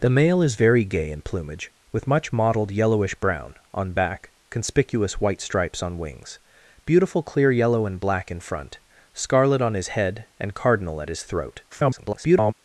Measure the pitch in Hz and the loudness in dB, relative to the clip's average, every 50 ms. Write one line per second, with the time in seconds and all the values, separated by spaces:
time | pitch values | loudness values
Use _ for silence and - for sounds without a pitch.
0 | - 123 127 135 151 170 180 180 170 143 110 104 113 113 120 120 110 98 110 87 | 4 4 4 4 4 4 4 4 2 2 2 4 4 6 6 4 2 0 -2 -2
1 | 78 76 76 73 - - - 92 78 73 78 82 - - _ _ _ _ - 113 | -2 -4 -8 -10 -8 -6 -6 -6 -6 -8 -12 -12 -14 -16 _ _ _ _ -8 -6
2 | - 131 139 160 - - - 113 110 113 113 113 107 101 98 104 110 110 110 104 | -2 0 0 0 0 -2 -2 0 2 2 2 0 -2 -2 0 0 2 2 2 2
3 | 101 95 - _ - 95 87 76 62 - - - _ _ - 92 98 92 87 95 | 0 -2 -2 _ 0 0 0 -2 -8 -14 -18 -20 _ _ -6 -6 -4 -2 0 0
4 | 92 85 92 - - - _ _ _ _ - 120 110 - - 143 131 - - 113 | 0 -2 -2 -8 -14 -20 _ _ _ _ -8 -6 -6 0 0 0 0 0 0 -2
5 | 101 95 - - 104 104 95 - - - - 98 90 80 - - 92 87 87 85 | -2 -2 -2 -2 -2 -2 -2 -2 -6 -4 -2 -2 -2 -2 -4 -6 -8 -6 -6 -8
6 | 82 76 65 - - - - - _ _ _ _ _ _ _ _ _ - 160 180 | -10 -10 -12 -16 -20 -20 -20 -20 _ _ _ _ _ _ _ _ _ 4 4 4
7 | 190 - - 180 151 - - 143 139 135 127 117 113 117 120 113 110 101 95 90 | 4 4 -2 -4 -4 -2 0 2 2 4 4 4 2 2 2 2 0 -2 -4 -4
8 | 98 98 95 92 - - 87 85 - - 90 76 69 - - - _ _ _ - | -2 -2 -2 -2 -4 -8 -12 -12 -8 -8 -8 -8 -8 -14 -18 -20 _ _ _ -20
9 | _ _ _ - - - 139 131 135 139 139 131 123 113 110 95 90 - - 113 | _ _ _ -12 -4 2 4 4 4 4 2 2 0 0 0 -2 -4 -4 -2 -2
10 | 101 92 98 110 110 _ _ _ - 101 101 - - 131 117 101 95 85 78 78 | -2 -2 -2 -6 -16 _ _ _ -8 -8 -8 0 2 4 4 4 2 -6 -6 -8
11 | 73 80 82 - - - 101 85 69 67 _ - _ _ - - 147 135 - - | -8 -8 -8 -10 -8 -6 -6 -6 -6 -6 _ -18 _ _ -4 0 0 0 0 -2
12 | - - 101 - - 156 175 - - 214 - _ | -6 -8 -8 -4 2 2 2 4 4 0 0 _